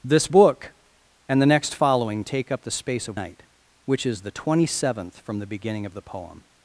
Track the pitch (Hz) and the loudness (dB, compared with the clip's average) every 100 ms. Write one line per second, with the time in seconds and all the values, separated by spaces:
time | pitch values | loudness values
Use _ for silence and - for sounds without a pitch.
0 | 127 151 - 180 196 127 - _ _ _ | 4 2 6 6 6 4 -14 _ _ _
1 | _ _ - 135 139 151 - - 143 127 | _ _ -2 4 6 4 2 0 2 2
2 | 113 104 101 135 127 135 113 - - 123 | 0 -4 -4 -6 -4 -8 -6 -8 -6 -6
3 | - 101 87 - _ _ _ _ - 135 | -6 -10 -10 -14 _ _ _ _ -4 -2
4 | 131 104 101 - - 160 160 - 139 110 | -2 -4 -8 -8 -2 0 0 0 -4 -4
5 | 90 - - 104 101 104 110 107 104 95 | -10 -14 -8 -8 -6 -8 -6 -6 -8 -12
6 | - 98 85 80 _ _ | -14 -14 -14 -18 _ _